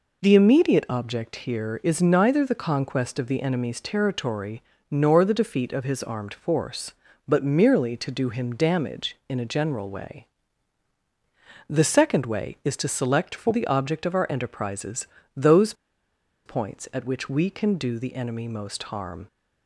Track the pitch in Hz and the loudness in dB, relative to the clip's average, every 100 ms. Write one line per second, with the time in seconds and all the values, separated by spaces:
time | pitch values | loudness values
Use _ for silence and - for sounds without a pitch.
0 | _ _ 196 202 202 285 349 190 - 123 | _ _ 6 8 10 8 6 2 2 -4
1 | 120 120 113 - - 113 110 113 165 156 | -4 -6 -6 -10 -6 -4 -4 -2 -2 2
2 | 175 180 214 294 269 247 - 139 135 135 | 4 6 4 2 0 -2 -2 -2 0 -2
3 | 123 - 123 131 135 123 120 117 - 208 | -2 -4 -4 -2 -2 -2 -2 -6 -6 -2
4 | 208 - 127 107 101 113 _ _ _ 143 | -2 -2 -4 -4 -6 -10 _ _ _ 2
5 | 151 165 190 220 220 135 123 131 131 131 | 6 6 6 2 0 -2 -2 -4 -4 -6
6 | - 110 104 - - 156 82 - - _ | -6 -8 -8 -10 -4 -2 -4 -10 -14 _
7 | _ _ - 147 139 147 233 233 120 117 | _ _ -2 0 2 4 4 4 0 -4
8 | - 127 131 113 123 117 160 180 123 - | -8 -4 -4 -4 -6 0 0 0 -4 -6
9 | - - _ 127 117 147 160 123 98 98 | -12 -12 _ -6 -4 -2 -2 -4 -8 -10
10 | - - - _ _ _ _ _ _ _ | -12 -16 -20 _ _ _ _ _ _ _
11 | _ _ _ _ - - - 147 156 - | _ _ _ _ -20 -20 -4 0 4 4
12 | 302 - 123 107 - - 143 - 143 - | 4 2 0 -4 -6 -6 -6 -4 -6 -2
13 | 127 143 - - - 220 - 135 135 156 | 0 0 -2 -4 -2 -2 0 -2 -2 -4
14 | 175 185 170 139 120 - 101 98 101 110 | -4 -4 -2 -4 -6 -6 -8 -6 -10 -10
15 | - _ _ - 147 165 214 - _ _ | -12 _ _ 0 6 6 4 -4 _ _
16 | _ _ _ _ - 127 101 - - 131 | _ _ _ _ -10 -6 -6 -10 -10 -8
17 | 120 127 - 139 185 - 214 185 127 117 | -6 -6 -4 -2 -2 0 -2 0 -2 -4
18 | 127 135 120 113 117 110 101 - - 104 | -6 -6 -6 -6 -8 -8 -8 -12 -8 -8
19 | 90 87 104 _ _ _ | -8 -10 -16 _ _ _